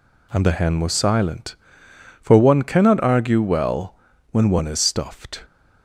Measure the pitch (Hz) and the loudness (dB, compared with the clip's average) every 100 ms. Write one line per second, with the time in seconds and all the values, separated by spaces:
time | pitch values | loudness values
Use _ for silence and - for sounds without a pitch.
0 | _ _ _ 98 92 82 85 82 85 - | _ _ _ -2 0 0 -2 -2 -4 -2
1 | 104 113 92 - - - _ _ - - | -2 -2 -2 -6 -16 -20 _ _ -20 -20
2 | - _ - 113 123 143 131 175 214 214 | -20 _ 4 6 6 2 0 2 2 2
3 | 127 123 120 113 104 82 64 65 92 _ | 2 0 0 -2 0 -2 -2 -4 -8 _
4 | _ _ _ 110 110 87 78 76 - - | _ _ _ -2 0 0 -2 -4 -4 -4
5 | 71 - - - - _ _ _ | -10 -16 -20 -20 -20 _ _ _